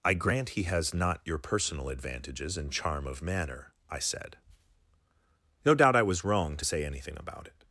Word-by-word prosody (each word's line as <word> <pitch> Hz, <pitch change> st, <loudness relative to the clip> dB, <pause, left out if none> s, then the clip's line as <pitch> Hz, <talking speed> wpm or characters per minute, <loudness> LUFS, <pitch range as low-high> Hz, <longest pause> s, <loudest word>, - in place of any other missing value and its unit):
'I -, -, +6 dB
grant 125 Hz, +8 st, 0 dB
he 100 Hz, -, -2 dB
has 85 Hz, -4 st, 0 dB
not 90 Hz, -1 st, 0 dB
your 80 Hz, -1 st, -3 dB
personal 80 Hz, -6 st, -2 dB
advantages 65 Hz, +5 st, -7 dB
and 70 Hz, -4 st, -7 dB
charm 70 Hz, +1 st, -2 dB
of 65 Hz, +1 st, -9 dB
manner,' 90 Hz, -1 st, -5 dB, 0.2 s
I -, -, -7 dB
said. -, -, -3 dB, 1.3 s
'No 150 Hz, +2 st, +8 dB
doubt 140 Hz, -4 st, +8 dB
I 120 Hz, -, +8 dB
was 95 Hz, -5 st, +1 dB
wrong 95 Hz, -7 st, +1 dB
to 80 Hz, 0 st, -1 dB
say 75 Hz, -1 st, 0 dB
anything 70 Hz, -2 st, -9 dB
about -, -, -13 dB
it.' -, -, -26 dB
85 Hz, 185 wpm, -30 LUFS, 70-95 Hz, 1.3 s, No